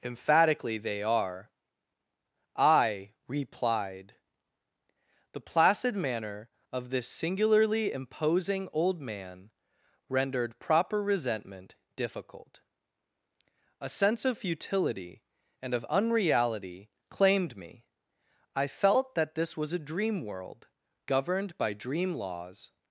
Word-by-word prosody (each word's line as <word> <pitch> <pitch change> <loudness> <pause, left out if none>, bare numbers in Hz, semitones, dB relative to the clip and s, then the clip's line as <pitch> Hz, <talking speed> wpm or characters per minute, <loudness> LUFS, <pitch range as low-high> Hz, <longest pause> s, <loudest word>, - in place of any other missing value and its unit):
"Emphatically 125 -1 +3
they 105 -1 -4
are!" 105 -3 -1 1.0
I 100 -2 +4
replied. 115 -8 -3 1.2
The - - -8
placid 205 +8 +4
manner 115 - -4 0.2
of 125 -1 -6
this 125 -1 -1
singularly 215 +6 +2
imposing 175 +9 -1
old 175 +3 +1
man 100 -6 -10 0.6
rendered 130 -3 -1
proper 185 +6 +2
resentment 110 - -3 0.2
difficult. - - -8 1.2
A - - -6
sense 210 +5 +2
of 255 -4 +1
futility, 165 - -3 0.4
and 130 -1 -6
of 120 -1 -1
unreality, 120 - +1 0.2
claimed 195 -2 +3
me; 90 -4 -16 0.7
I 135 - +1
felt 200 - +2
that 155 -1 -1
this 165 0 -2
was 155 0 -3
a 180 - -1
dream 185 +5 -3
world, 95 -3 -11 0.4
governed 180 +7 -1
by 105 - 0
dream 155 - -3
laws. 90 0 -9
135 Hz, 100 wpm, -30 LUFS, -, 1.2 s, I